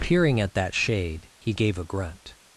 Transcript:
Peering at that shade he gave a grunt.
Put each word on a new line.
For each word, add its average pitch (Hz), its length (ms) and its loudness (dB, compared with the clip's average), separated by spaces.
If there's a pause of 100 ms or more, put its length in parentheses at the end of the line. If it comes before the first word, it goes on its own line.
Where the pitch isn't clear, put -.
Peering 160 400 4
at 98 140 -2
that 92 200 -2
shade 87 540 -2 (120)
he 110 140 -2
gave 104 240 2
a 87 60 -6
grunt. 92 520 -8 (200)